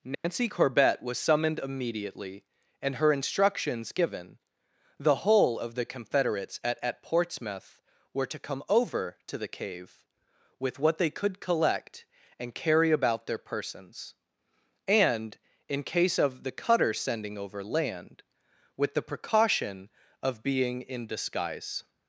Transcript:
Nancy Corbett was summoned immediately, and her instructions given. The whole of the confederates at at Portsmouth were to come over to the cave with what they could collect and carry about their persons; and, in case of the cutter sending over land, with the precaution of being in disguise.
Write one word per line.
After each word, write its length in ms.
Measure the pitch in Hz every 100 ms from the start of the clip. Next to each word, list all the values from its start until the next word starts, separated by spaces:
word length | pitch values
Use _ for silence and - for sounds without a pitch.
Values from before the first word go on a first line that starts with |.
Nancy 460 | 131 135 180 - 240
Corbett 540 | - 143 127 131 -
was 160 | 123 123
summoned 420 | - 156 160 160
immediately, 840 | 135 135 123 110 101 107 98 98 _ _ _ _
and 140 | 139 123
her 160 | 151
instructions 800 | 139 - - 202 202 151 117 117
given. 460 | - 165 98 92 104 _ _ _ _ _ _
The 260 | 143 135
whole 360 | 196 220 147 110
of 160 | 117 117
the 80 |
confederates 760 | 117 127 110 143 127 101 95 -
at 140 | 123 123
at 200 | 127 -
Portsmouth 800 | - 165 170 - 110 98 - _ _ _ _
were 120 | 135 135
to 140 | -
come 240 | - 135 -
over 480 | 220 208 117 90 - -
to 120 | 123
the 100 | 107
cave 580 | - 104 90 90 _ _ _ _ _ _ _
with 220 | 131 131
what 180 | 151 160
they 120 | 165
could 300 | - 202 185
collect 680 | - 165 151 98 - - _ _ _ _
and 160 | 123
carry 380 | - 160 156 165
about 340 | 151 123 113 -
their 120 | 113
persons; 760 | - 110 - 98 92 - - _ _ _ _ _ _ _ -
and, 500 | 214 160 117 110 - _ _ _
in 160 | 139
case 340 | 135 175 180 -
of 260 | 143 127
the 80 | 131
cutter 420 | - - 233 127
sending 440 | 107 - 113 104 104
over 240 | 101 101
land, 600 | 101 151 135 90 95 131 _ _ _ _ _ -
with 160 | 139
the 80 | -
precaution 880 | - 139 - 214 220 - 110 98 95 _ _ _
of 220 | 135 117
being 360 | 135 131 123 123
in 280 | 127 127 113
disguise. 760 | 110 - 101 85 82 - - _ _